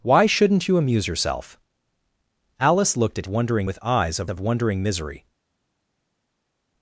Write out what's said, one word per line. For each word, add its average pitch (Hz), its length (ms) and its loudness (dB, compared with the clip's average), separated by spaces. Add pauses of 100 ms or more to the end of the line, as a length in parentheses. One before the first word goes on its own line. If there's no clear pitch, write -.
Why 147 220 6
shouldn't 202 420 2
you 185 100 2
amuse 123 300 0
yourself?' - 520 -6 (1000)
Alice 170 380 2
looked 113 220 0
at 90 80 -10
wondering 110 420 -2
with 95 180 -4
eyes 104 360 0
of 98 140 -6
of 90 140 -8
wondering 110 420 -2
misery. 85 440 -6 (1600)